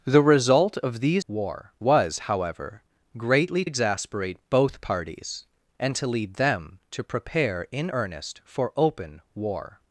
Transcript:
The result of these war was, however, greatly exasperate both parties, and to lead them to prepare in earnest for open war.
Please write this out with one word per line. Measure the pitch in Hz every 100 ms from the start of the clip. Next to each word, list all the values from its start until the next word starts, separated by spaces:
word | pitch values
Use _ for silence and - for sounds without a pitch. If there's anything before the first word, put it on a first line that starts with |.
The | - 143
result | 147 147 123 131 196 -
of | 131 117
these | 139 185 175
war | 107 95 71 - _
was, | 113 143 87 -
however, | - 101 87 82 71 - _ _ _ 117
greatly | 113 135 175 175
exasperate | 180 127 110 98 - 104 92 90 _
both | 131 135 -
parties, | - 92 82 - - - _ _ _ _
and | 131 131
to | 135
lead | 120 104 95
them | 139 104 78 95 _
to | -
prepare | - 120 - 165 131 90 -
in | 131 175
earnest | 131 101 76 - -
for | _ - 123 -
open | 156 - 80 76 _
war. | 104 107 90 67 - _